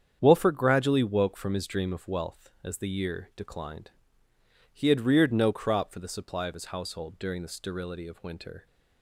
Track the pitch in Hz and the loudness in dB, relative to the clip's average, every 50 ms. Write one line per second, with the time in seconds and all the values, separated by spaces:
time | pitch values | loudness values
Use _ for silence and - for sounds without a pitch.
0 | _ _ _ _ - 139 170 - - 185 151 - 127 131 135 135 127 139 139 135 | _ _ _ _ 8 8 8 8 6 0 2 4 2 4 4 4 4 4 2 2
1 | 123 101 101 101 98 98 - - - 98 98 98 90 - - 98 95 92 92 85 | 2 2 4 2 2 2 0 -6 -4 -2 -2 -2 -4 -4 -4 -2 -2 -2 -4 -6
2 | - - 95 87 82 - - _ _ - _ _ - 92 95 - 98 98 95 95 | -6 -6 -4 -4 -4 -6 -10 _ _ -20 _ _ -10 -10 -8 -6 -6 -6 -4 -2
3 | 95 90 85 87 98 _ _ - 104 - - 85 78 73 78 85 104 - _ _ | -4 -4 -4 -6 -10 _ _ -14 -14 -10 -10 -10 -10 -10 -12 -14 -18 -20 _ _
4 | _ _ _ _ _ _ _ _ _ _ _ _ _ _ _ - - 147 147 127 | _ _ _ _ _ _ _ _ _ _ _ _ _ _ _ -2 2 2 2 2
5 | 113 123 139 156 160 131 113 110 113 110 104 - - 113 110 101 90 _ - 92 | 4 4 6 6 6 6 4 4 4 4 2 0 -2 0 0 0 -2 _ -8 -14
6 | 90 90 - 104 92 - - 90 90 90 87 85 - - - 92 90 - - 85 | -12 -10 -10 -10 -10 -6 -6 -4 -4 -4 -6 -10 -12 -10 -8 -8 -8 -8 -10 -10
7 | 80 80 110 _ - 95 90 90 87 80 - - - 98 90 92 90 87 87 87 | -12 -12 -10 _ -6 -6 -6 -6 -8 -10 -12 -10 -10 -8 -6 -6 -8 -8 -8 -10
8 | 85 85 82 _ - 87 82 80 - - - 87 _ _ _ _ _ _ _ _ | -10 -12 -12 _ -12 -12 -12 -10 -12 -16 -16 -16 _ _ _ _ _ _ _ _